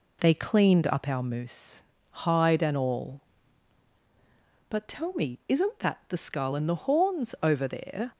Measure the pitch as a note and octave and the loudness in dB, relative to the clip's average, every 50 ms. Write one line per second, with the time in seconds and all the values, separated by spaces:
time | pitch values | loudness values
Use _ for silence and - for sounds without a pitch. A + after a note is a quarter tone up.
0 | _ _ _ - - E3 D#3+ - - - - G#3+ G3+ G3 F#3 F3 D#3 - - C#3 | _ _ _ 2 4 4 4 4 0 2 4 6 6 8 6 6 4 2 0 0
1 | - C#3+ C3+ B2+ B2+ B2 A#2+ A#2+ B2 A#2+ - - - - - - _ _ _ _ | -2 -2 -2 -2 -2 -4 -4 -6 -8 -8 -12 -12 -12 -14 -14 -16 _ _ _ _
2 | _ _ _ - - E3+ E3 E3 E3 E3 E3 D#3 E3 D3+ C#3+ C#3 C3 B2+ B2 A#2+ | _ _ _ -4 0 2 2 4 4 4 4 2 2 0 0 0 0 -2 -2 -4
3 | C3 C3 C3+ C#3+ _ _ _ _ _ _ _ _ _ _ _ _ _ _ _ _ | -6 -10 -12 -14 _ _ _ _ _ _ _ _ _ _ _ _ _ _ _ _
4 | _ _ _ _ _ _ _ _ _ _ _ _ _ _ - G#3+ _ - - - | _ _ _ _ _ _ _ _ _ _ _ _ _ _ -6 -6 _ -6 -8 -6
5 | D#4 F4+ F#4+ E4+ E3+ B2+ A#2+ - _ - C4 C#4 F4+ G#4 C5 _ - D#3 - _ | -6 -6 -2 -4 -4 -4 -4 -12 _ -2 0 0 0 -2 -2 _ -4 -4 -4 _
6 | _ _ F#3 E3+ - - - D3 C3+ C3+ C#3 D3 D3+ D#3 E3+ E3 - - C#4+ D#4+ | _ _ -8 -6 -6 -6 -4 -4 -4 -2 -2 -2 -2 -2 -2 -2 0 0 2 2
7 | F#4 G4 F#4+ E4 B3 - - - - D#3 D3+ B2 C3+ B2+ - - - - - - | 2 2 0 -4 -6 -6 -4 -2 0 0 2 0 -2 -6 -6 -8 -10 -10 -8 -8
8 | A#3 B3+ _ | -8 -8 _